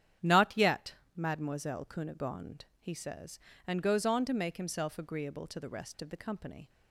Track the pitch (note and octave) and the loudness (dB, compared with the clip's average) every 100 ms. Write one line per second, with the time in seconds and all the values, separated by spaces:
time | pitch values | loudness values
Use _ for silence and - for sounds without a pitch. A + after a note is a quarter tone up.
0 | _ _ E3+ F3+ G#3+ A3 G3+ C#3+ - - | _ _ 8 8 8 6 4 4 -6 -18
1 | _ - E3 D#3 D3 D3 D3+ A#2 - - | _ -4 -2 -2 -2 -2 -4 -4 -6 -6
2 | D#3 D#3 C3+ F2+ - D3 - _ - D#3+ | -6 -4 -6 -4 -10 -14 -18 _ -8 -8
3 | - - D#3+ - - - - F3+ G3+ G#3 | -8 -10 -12 -16 -20 -14 -4 0 4 4
4 | A3+ A#3 B3+ B3 E3+ - F3+ - D#3 - | 4 2 2 0 -2 -4 -6 -2 -4 -4
5 | D#3 D#3 C#3+ D3 - E3 C#3 A#2 - - | -8 -6 -6 -6 -8 -8 -8 -8 -10 -12
6 | D3+ E3+ - G#3 D3+ - C#3+ _ _ | -12 -8 -6 -6 -8 -14 -18 _ _